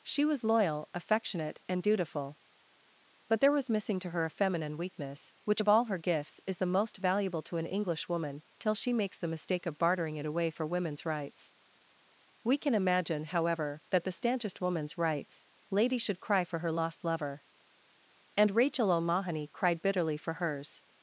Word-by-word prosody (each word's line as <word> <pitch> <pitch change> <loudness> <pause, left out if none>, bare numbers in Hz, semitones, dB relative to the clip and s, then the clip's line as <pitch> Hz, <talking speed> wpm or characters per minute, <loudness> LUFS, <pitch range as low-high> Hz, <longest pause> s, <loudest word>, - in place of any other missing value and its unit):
She 290 - +2
was 300 -5 +1
loyal, 205 -10 +2
affectionate, 175 -4 -1
and 180 -1 -1
dutiful. 160 -9 0 0.9
But 225 -1 +4
there 275 +3 +7
was 280 -3 +1
missing 215 -3 0
to 180 -1 -6
her 170 -1 0
a - - -2
feminine 165 -5 -1
weakness, 150 -5 -7
which 210 0 +3
of 215 -1 +2
all 220 +3 +7
her 195 -5 -2
gifts 160 -3 -2
is 190 -2 -2
the 185 - 0
most 195 +5 +1
valuable 185 -3 0
to 170 - -5
an 165 0 -2
English 185 -4 -2
woman, 155 -4 -3 0.2
till 215 0 +1
she 245 +3 +1
makes 205 -5 -1
the 170 - -3
mistake 175 +3 -2
of 155 -3 -3
bartering 170 -1 +2
it 150 0 -5
away 165 +2 0
for 160 0 -5
women's 165 -2 -3
rights. 150 -3 -5 0.9
We 250 +4 +4
can 285 -2 0
imagine, 180 -6 +2
however, 165 -3 -1
that 180 -2 +3
the 185 - -1
stanchest 240 -1 -1
woman's 170 -4 -2
rights 160 -4 -2 0.3
lady 240 +6 +3
should 205 -5 +1
cry 195 -4 +2
for 170 -1 -4
her 165 0 -1
lost 165 +1 -2
lover. 150 -4 -2 0.9
And 210 0 +6
Rachel 235 -2 +4
O'Mahony 170 -2 +1
cried 170 +2 0
bitterly 175 -6 +1
for 165 +1 -5
hers. 150 -4 -4
175 Hz, 180 wpm, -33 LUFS, 160-205 Hz, 0.9 s, there